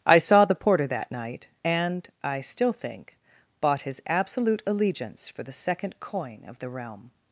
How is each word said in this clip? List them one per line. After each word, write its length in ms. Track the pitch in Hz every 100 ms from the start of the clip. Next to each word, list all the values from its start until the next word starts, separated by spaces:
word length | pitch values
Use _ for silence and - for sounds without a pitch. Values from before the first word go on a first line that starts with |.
I 120 | - 165
saw 280 | - 202
the 100 | 202
porter 320 | 185 - 180 139
that 260 | 120 -
night, 360 | 127 117 139 - _
and, 440 | 165 170 175 180 - _
I 180 | 143 139
still 320 | 135 - 247
think, 460 | - 123 107 - _ _ _ _ _
bought 220 | 151 139
his 200 | 139 131 -
absolute 560 | 170 196 - 226 220 -
allegiance 640 | 208 208 - 110 - -
for 140 | -
the 100 | 123
second 460 | - - 175 196 -
coin 440 | - 202 135 107 -
of 120 | 120
the 100 | 127
realm. 400 | 127 120 104 117 _ _